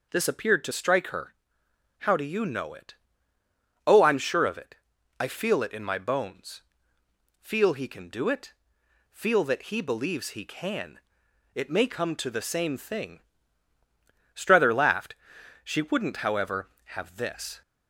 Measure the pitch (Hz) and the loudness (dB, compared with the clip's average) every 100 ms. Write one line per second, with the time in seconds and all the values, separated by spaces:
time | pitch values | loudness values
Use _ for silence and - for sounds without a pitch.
0 | _ 180 160 139 220 180 - - - 185 | _ -2 -2 -2 2 2 2 -4 2 2
1 | - 85 - _ _ _ _ _ _ _ | 2 -8 -10 _ _ _ _ _ _ _
2 | - 175 143 190 208 107 80 76 - - | 2 2 2 -4 -2 -4 -6 -10 -20 -20
3 | _ _ _ _ _ _ _ _ - 208 | _ _ _ _ _ _ _ _ 8 8
4 | 156 139 - 175 117 82 - - _ _ | 8 4 0 2 0 -2 -16 -20 _ _
5 | _ _ 131 - 226 180 107 110 101 95 | _ _ -6 -2 0 2 0 -6 -4 -4
6 | 95 135 101 95 - - _ _ _ _ | -2 -2 -4 -12 -18 -20 _ _ _ _
7 | _ _ _ _ - 220 196 143 127 - | _ _ _ _ -6 2 4 2 -6 -10
8 | 90 107 175 269 - _ _ _ _ _ | -12 -4 -2 -4 -8 _ _ _ _ _
9 | _ - 214 220 143 127 - 214 151 113 | _ -8 0 2 2 -2 -2 -4 -2 -2
10 | 147 156 - 113 92 - 185 196 85 67 | -2 -4 -6 -10 -14 -10 -8 -8 -10 -16
11 | _ _ _ _ _ 123 135 160 254 - | _ _ _ _ _ -8 -2 0 0 -2
12 | 170 156 131 110 - 165 170 131 - 214 | -4 -4 -4 -4 -4 -4 -2 -4 -6 -8
13 | 101 85 _ _ _ _ _ _ _ _ | -8 -14 _ _ _ _ _ _ _ _
14 | _ _ _ - - 185 131 117 139 92 | _ _ _ -12 4 6 6 4 2 2
15 | - - - - - - - - - 285 | -4 -20 -20 -20 -20 -20 -6 -4 0 -2
16 | 185 - 113 104 95 95 - _ - - | -2 -4 -2 -2 -2 -4 -8 _ -12 -12
17 | 87 90 113 - - - _ _ | -12 -8 -8 -8 -14 -14 _ _